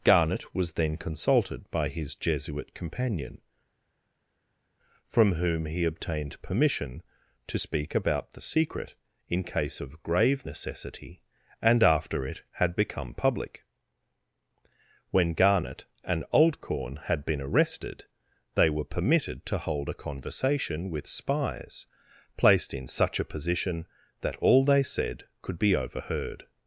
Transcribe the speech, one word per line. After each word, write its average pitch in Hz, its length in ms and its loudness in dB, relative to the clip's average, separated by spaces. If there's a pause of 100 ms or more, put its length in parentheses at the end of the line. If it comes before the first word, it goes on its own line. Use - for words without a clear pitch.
Garnet 90 520 4
was 87 180 0
then 78 240 0
consulted 82 720 0
by 78 200 0
his 71 260 -4
Jesuit 71 580 -4
companion, 87 680 -4 (1600)
from 107 300 4
whom 82 320 0
he 82 180 -2
obtained 78 580 -2
permission 92 600 -2 (460)
to - 100 -4
speak - 400 -2
about 82 380 0
the - 80 -14
secret - 540 -2 (340)
in 87 140 0
case 76 360 -2
of 71 240 -8
grave 113 440 2
necessity - 760 -8 (400)
and 117 220 4
after 78 420 2
it 73 180 -6 (100)
had 87 220 0
become 67 380 -2
public. - 520 -2 (1500)
When 85 240 2
Garnet 95 500 2 (180)
and 82 300 -2
Oldcorn 78 680 0
had 80 220 -2
been 73 160 -2
arrested 73 640 -2 (500)
they 85 140 4
were 76 160 -2
permitted 92 640 0
to 98 100 -2
hold 73 320 -2
a 76 60 -4
conversation 82 960 -4
with 76 160 -4
spies - 800 -4 (500)
placed 101 380 4
in 65 120 -6
such - 320 0
a - 60 0
position 82 640 -2 (340)
that 76 160 -2
all 123 260 6
they 139 200 4
said 62 400 -2 (180)
could 87 160 -4
be 104 180 4
overheard. 65 720 -4 (220)